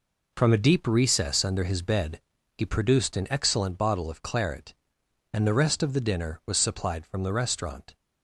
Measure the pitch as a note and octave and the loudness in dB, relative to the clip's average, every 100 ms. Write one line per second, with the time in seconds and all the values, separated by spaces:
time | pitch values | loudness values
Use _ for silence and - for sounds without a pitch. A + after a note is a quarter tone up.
0 | _ _ _ - A#2+ A2+ A#2 F3+ - A2+ | _ _ _ 2 4 6 6 4 4 2
1 | B2+ - D#2 - G2 F#2+ F#2 F#2+ F2 G#2+ | 4 2 0 -2 0 0 0 -2 0 -2
2 | D#2+ D#2+ _ _ _ - A2 - G#2+ C3 | -2 -8 _ _ _ -8 -2 0 4 2
3 | - G2 F#2 C#3 - A#2 F#2+ F2+ G#2+ G2 | 2 -4 -4 -2 0 0 -2 -2 -2 0
4 | D#2+ D#2 - A#2+ F#2 C#2 - _ _ _ | -4 -8 -6 -2 -2 -6 -14 _ _ _
5 | _ _ _ G#2+ G#2+ A2 D3+ - D3+ C3+ | _ _ _ 0 2 2 2 0 -2 0
6 | A2 F2+ E2 D#2+ - G2 - - F#2+ E2 | -2 -2 -4 -8 -4 -2 -2 -2 -6 -6
7 | - G2 F#2+ G#2+ B2+ - E2 - - _ | -8 -4 -2 -2 -2 -4 -6 -10 -18 _
8 | _ _ | _ _